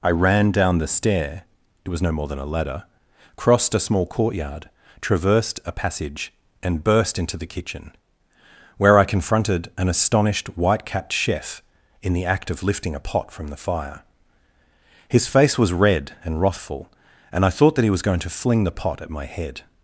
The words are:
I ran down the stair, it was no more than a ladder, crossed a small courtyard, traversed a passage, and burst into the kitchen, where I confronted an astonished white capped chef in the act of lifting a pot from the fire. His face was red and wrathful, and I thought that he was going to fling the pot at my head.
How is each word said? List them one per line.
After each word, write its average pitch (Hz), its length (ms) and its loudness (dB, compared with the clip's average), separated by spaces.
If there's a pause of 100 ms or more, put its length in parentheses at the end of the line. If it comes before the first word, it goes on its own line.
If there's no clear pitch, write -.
I 90 60 2
ran 95 420 4
down 92 280 2
the 78 80 -2
stair, 87 560 -2 (420)
it - 40 -8
was 85 120 -4
no 87 100 0
more 76 160 -4
than 69 120 -8
a 69 60 -8
ladder, 76 400 -6 (500)
crossed - 400 2
a 104 40 2
small 95 280 0
courtyard, 80 640 -4 (280)
traversed 101 640 0
a 82 80 -8
passage, - 640 -6 (300)
and 85 200 -2
burst 107 360 2
into 85 180 -6
the 82 80 -8
kitchen, - 460 -12 (840)
where 101 200 8
I 98 80 8
confronted 101 720 0
an 92 120 0
astonished - 680 0
white 90 280 0
capped - 280 -6
chef - 480 -4 (400)
in 92 120 0
the 90 120 0
act 92 240 -2
of 85 140 -6
lifting 92 320 -2
a 69 40 -8
pot - 320 -4
from 78 180 -12
the 73 100 -12
fire. 73 460 -8 (1040)
His 120 180 4
face 139 300 4
was 98 160 4
red 87 400 2 (100)
and 80 160 -4
wrathful, 85 500 -2 (400)
and 92 140 0
I 95 60 4
thought 156 260 4
that 123 80 2
he 110 60 4
was 92 140 0
going 92 160 0
to - 100 -8
fling 113 340 0
the 87 80 0
pot 76 300 -6
at 80 80 -14
my 73 160 -8
head. 78 360 -10 (220)